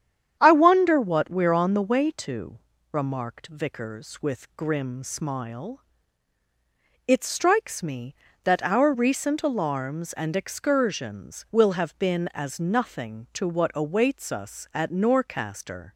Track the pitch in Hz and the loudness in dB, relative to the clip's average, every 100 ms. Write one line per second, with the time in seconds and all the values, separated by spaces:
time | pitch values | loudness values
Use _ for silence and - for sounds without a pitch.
0 | _ _ _ _ 302 311 339 370 349 311 | _ _ _ _ 8 10 8 8 6 4
1 | 196 160 - 185 175 170 180 202 196 247 | 4 0 2 2 4 4 4 0 0 0
2 | 302 - - 120 78 110 _ _ _ 151 | 0 -4 -8 -8 -8 -14 _ _ _ -4
3 | 139 135 117 - - 151 151 - 110 110 | -4 -4 -8 -12 -20 -8 -8 -6 -10 -10
4 | - - 147 123 - - 156 147 131 123 | -16 -6 -6 -6 -12 -8 -4 -2 -4 -8
5 | 131 - 151 131 117 117 175 269 _ _ | -10 -8 -6 -6 -8 -10 -12 -14 _ _
6 | _ _ _ _ _ _ _ _ _ _ | _ _ _ _ _ _ _ _ _ _
7 | - 254 - - 349 427 - - 165 131 | 2 2 2 0 4 2 0 -8 -6 -6
8 | 123 - _ _ - 180 170 214 294 247 | -10 -16 _ _ 0 2 2 2 2 2
9 | 247 269 294 302 302 233 151 139 131 156 | 0 0 -4 -2 -2 0 -2 -2 -4 -8
10 | 170 - 160 175 - - 294 277 233 - | -10 -6 -4 -4 -6 -6 0 2 0 -2
11 | 117 101 67 - - 220 214 180 170 _ | -10 -10 -14 -18 -2 4 4 4 -4 _
12 | 185 175 175 - 143 - 170 233 226 - | -2 0 -4 -6 -8 -4 -2 0 -2 -8
13 | 113 110 120 - 180 170 170 147 151 196 | -10 -12 -14 -6 -4 0 -2 -2 -2 0
14 | 254 - - 110 101 - - 151 160 185 | 0 -2 -8 -8 -8 -16 -10 -6 -4 0
15 | 220 262 - - 104 98 - 90 85 | 2 2 0 -8 -8 -10 -12 -14 -14